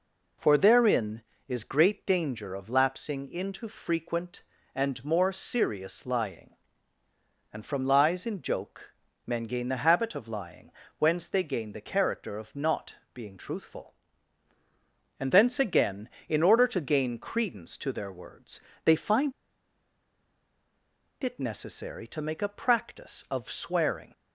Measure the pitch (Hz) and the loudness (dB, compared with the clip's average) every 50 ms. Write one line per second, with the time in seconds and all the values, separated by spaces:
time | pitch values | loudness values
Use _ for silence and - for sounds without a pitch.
0 | _ _ _ _ _ _ _ _ - 151 147 143 151 208 233 240 240 220 170 123 | _ _ _ _ _ _ _ _ 2 4 4 6 8 6 6 6 6 6 4 4
1 | 107 107 107 117 _ _ _ _ _ - 123 120 - _ - 143 165 202 214 _ | 2 -2 -6 -8 _ _ _ _ _ -4 -4 -4 -2 _ 4 4 4 4 4 _
2 | _ - 185 180 165 143 127 110 107 95 92 98 92 107 120 131 135 131 - - | _ 0 0 0 0 -2 -4 -4 -6 -6 -8 -8 -6 0 2 2 2 2 0 -4
3 | - - 143 135 139 127 135 170 185 196 190 - 233 214 - - - - 170 165 | -4 -4 -4 -4 -6 -8 -8 -6 -6 -6 -6 -6 -8 -10 -10 -10 -2 -2 -2 -2
4 | 160 - - 170 180 175 - - _ _ _ _ _ _ _ 135 139 139 131 - | 0 -4 -4 -4 -4 -6 -14 -16 _ _ _ _ _ _ _ -2 0 0 -2 -4
5 | 117 147 160 175 185 190 180 - - - - 247 208 139 107 95 95 92 - - | -2 0 2 2 2 2 0 -2 -2 0 2 0 0 0 -2 -4 -6 -6 -6 -6
6 | - 127 123 120 113 101 87 - - - _ _ _ _ _ _ _ _ _ _ | -4 -2 0 0 0 -2 -6 -14 -20 -20 _ _ _ _ _ _ _ _ _ _
7 | _ _ _ _ _ _ _ _ _ _ - 113 101 - 147 135 131 131 135 139 | _ _ _ _ _ _ _ _ _ _ -12 -12 -6 -4 -2 -2 2 4 4 6
8 | 143 160 180 180 - 233 214 180 - 143 117 95 104 _ _ - - - _ _ | 6 4 2 -2 -4 -4 -6 -4 -2 -2 -2 -2 -2 _ _ -20 -20 -20 _ _
9 | _ _ _ _ _ - 120 117 117 107 123 123 123 123 131 120 127 160 170 175 | _ _ _ _ _ -4 -4 -4 -2 -4 -4 -4 -2 -2 -4 0 4 4 4 4
10 | 233 226 - 147 110 113 110 104 90 85 87 92 90 - _ - - - _ _ | 2 -4 -6 -8 -6 -6 -6 -6 -6 -8 -14 -18 -20 -20 _ -20 -20 -20 _ _
11 | 151 156 170 175 - - - 190 180 143 135 117 110 107 101 104 _ - - 196 | 2 2 2 2 -2 -2 -2 -2 -2 0 -2 -4 -4 -4 -8 -12 _ -4 0 0
12 | 190 127 98 - - 113 101 107 107 - _ 143 147 160 147 - - - - - | 0 0 -2 -4 -6 -8 -8 -8 -8 -8 _ -2 0 0 0 0 -4 -14 -18 -18
13 | _ _ _ 127 117 101 95 - - - 156 190 - - - 92 - - _ _ | _ _ _ -12 -10 -10 -12 -14 -8 -6 -6 -6 -8 -10 -12 -12 -14 -14 _ _
14 | _ _ _ _ _ _ _ _ _ _ _ _ _ _ _ _ _ _ _ _ | _ _ _ _ _ _ _ _ _ _ _ _ _ _ _ _ _ _ _ _
15 | _ _ _ _ 139 135 175 185 233 240 - - 269 196 - 151 120 101 98 101 | _ _ _ _ -2 4 6 6 6 6 4 2 2 4 4 2 2 2 -2 -8
16 | 110 - - - - - 160 151 160 185 220 226 247 240 - 185 147 127 151 139 | -12 -14 -16 -20 -6 -2 0 2 4 4 6 4 4 2 0 -4 0 2 0 0
17 | 131 123 120 113 - - - 233 233 180 120 98 85 - - - - 139 110 110 | 2 -2 -4 -6 -10 -4 -2 -2 -2 -2 -4 -10 -10 -10 -8 -4 -4 -4 -4 -4
18 | 104 98 92 87 87 69 - - _ - - - - - - _ _ 165 160 - | -6 -8 -10 -12 -14 -14 -16 -14 _ -2 -2 -2 -2 -12 -20 _ _ 4 4 4
19 | - - 208 247 294 285 - _ _ _ _ _ _ _ _ _ _ _ _ _ | 4 0 0 2 2 -2 -6 _ _ _ _ _ _ _ _ _ _ _ _ _
20 | _ _ _ _ _ _ _ _ _ _ _ _ _ _ _ _ _ _ _ _ | _ _ _ _ _ _ _ _ _ _ _ _ _ _ _ _ _ _ _ _
21 | _ _ _ _ - 247 - - 135 117 110 - - 110 - - - 85 73 87 | _ _ _ _ -4 -4 -2 -2 -4 -2 -2 -4 -4 -4 -4 -4 -4 -6 -8 -8
22 | 110 - - 156 151 151 156 - 208 202 _ - - - 240 220 - - - - | -8 -6 -4 -4 -4 -4 -4 -4 -4 -6 _ -4 2 2 2 2 0 -10 -18 -16
23 | - - - - - _ 131 131 113 - - - - - 175 175 160 139 98 80 | -12 -8 -8 -8 -6 _ -6 -6 -2 0 0 0 0 2 2 2 2 2 0 -2
24 | 82 - - _ _ _ | -8 -16 -20 _ _ _